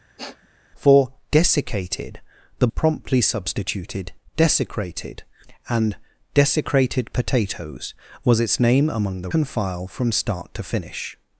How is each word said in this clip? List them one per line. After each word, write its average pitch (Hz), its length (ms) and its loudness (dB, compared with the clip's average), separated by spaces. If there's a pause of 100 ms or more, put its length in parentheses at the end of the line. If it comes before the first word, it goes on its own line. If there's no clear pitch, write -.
(760)
For 139 380 6 (180)
"desiccated" - 880 0 (380)
the 123 80 4
promptly 156 540 0
substituted 95 880 -6 (260)
"desecrated," - 880 -2 (460)
and 113 280 2 (360)
"desecrated 139 800 0
potatoes" 98 800 -2 (300)
was 117 160 4
its 113 180 -2
name 131 300 4
among 98 320 -2
the 90 120 -6
and 156 140 0
file 92 400 -4
from 120 240 -2
start - 420 -4
to 101 100 -8
finish. - 540 -6 (220)